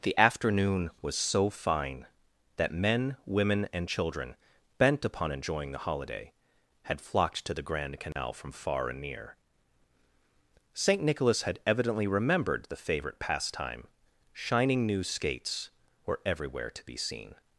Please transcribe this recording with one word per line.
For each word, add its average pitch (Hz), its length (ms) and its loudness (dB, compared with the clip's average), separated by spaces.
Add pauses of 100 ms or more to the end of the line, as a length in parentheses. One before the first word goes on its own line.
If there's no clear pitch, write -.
The 98 120 0
afternoon 98 760 4 (100)
was 73 140 -4
so 101 340 2
fine 71 560 -2 (500)
that - 160 0
men, 117 540 0
women, 101 480 2
and 87 120 -2
children, 73 500 -4 (420)
bent 139 260 4
upon - 260 -2
enjoying 71 420 -4
the 69 120 -8
holiday, 65 480 -4 (520)
had - 180 -4
flocked - 420 0
to 82 100 -4
the 73 80 -4
grand 71 380 -4
canal 67 320 -4
from 69 200 -10
far 65 360 -2
and 65 140 -6
near. 67 340 -10 (1400)
Saint 196 300 4
Nicholas 143 380 4
had 87 240 -4
evidently 110 420 2
remembered 101 640 2
the - 80 -8
favorite 76 420 -4
pastime; 65 680 -4 (440)
shining 127 540 2
new 98 180 2
skates - 680 -4 (360)
were - 180 -2
everywhere 67 460 -4
to - 160 -16
be 62 100 -12
seen. - 400 -10 (220)